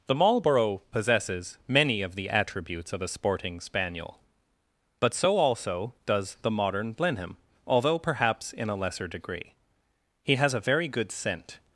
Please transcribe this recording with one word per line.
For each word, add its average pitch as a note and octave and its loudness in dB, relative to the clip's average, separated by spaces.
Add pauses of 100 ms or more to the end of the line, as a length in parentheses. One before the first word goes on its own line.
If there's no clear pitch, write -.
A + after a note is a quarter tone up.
The C3+ 2
Marlborough D3 4 (100)
possesses G2+ 0 (100)
many C3 4
of F#2 -6
the G2 -4
attributes F2+ -2
of F#2 -4
a F#2 -4
sporting F#2 -2
Spaniel; F2 -6 (800)
but A#2+ 4
so G3 2
also A2+ 0 (140)
does G2+ 0
the A2+ 0
modern G#2 -2
Blenheim, A2 -4 (300)
although C3+ 4
perhaps B2 0
in A2 -4
a G#2 -2
lesser F#2 -4
degree. E2+ -10 (720)
He C#3 4
has C3+ 2
a A#2 0
very D3 0
good A#2+ -2
scent. - -6 (160)